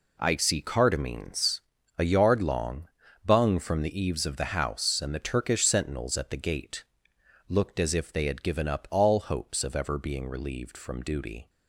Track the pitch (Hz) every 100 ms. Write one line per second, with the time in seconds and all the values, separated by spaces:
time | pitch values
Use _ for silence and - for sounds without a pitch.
0 | _ - 85 82 - 78 - 117 123 113
1 | 64 57 50 - - - _ _ _ -
2 | 85 95 107 120 82 62 58 65 85 _
3 | - _ - 110 117 90 - 80 76 98
4 | 92 80 80 69 - 92 64 - - -
5 | 71 78 - 123 - 117 - 104 - 67
6 | 64 - 65 67 85 73 - - - _
7 | _ _ _ _ _ 92 98 - 82 82
8 | - 80 73 67 90 78 76 69 - 95
9 | 104 107 - 67 - - 65 71 69 71
10 | 73 69 65 65 69 64 62 - - 64
11 | 65 76 57 55 - _